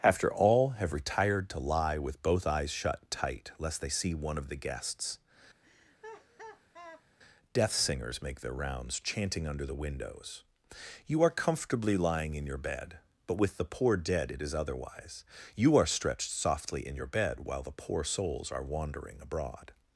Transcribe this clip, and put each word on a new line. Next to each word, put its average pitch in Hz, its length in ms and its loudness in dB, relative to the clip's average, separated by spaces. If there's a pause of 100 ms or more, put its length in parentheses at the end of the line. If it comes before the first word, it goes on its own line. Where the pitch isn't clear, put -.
After - 300 6
all 120 380 6
have 101 220 -2
retired 98 580 0
to - 80 -6
lie 78 400 2
with 67 240 -6
both 87 240 4
eyes 73 240 0
shut - 280 -2 (120)
tight - 480 -4
lest 78 220 -4
they 69 80 -4
see 85 260 0
one 76 240 -2
of 71 100 -8
the 73 60 -6
guests, - 640 -6 (2250)
death 113 200 4
singers 62 500 -2
make 67 160 -8
their 62 140 -6
rounds, 65 460 -6
chanting 95 460 -4
under 71 220 -4
the 73 100 -6
windows: - 640 -8 (640)
"You 160 160 2
are 170 80 10
comfortably 117 680 2
lying 82 380 2
in 73 140 -4
your 69 100 -4
bed, 67 400 -6 (300)
But 92 100 0
with 101 200 4
the 82 80 0
poor 120 300 4
dead 80 360 0
it 65 100 -6
is 76 140 -4
otherwise; 67 680 -6 (320)
You 143 200 6
are 98 100 10
stretched - 460 -2
softly - 560 -2
in 69 80 -6
your 67 100 -6
bed 87 360 -2
While 69 220 -6
the 67 120 -10
poor - 300 -4
souls 82 440 -2
are 65 140 -6
wandering 73 580 -6
abroad. 69 520 -6 (240)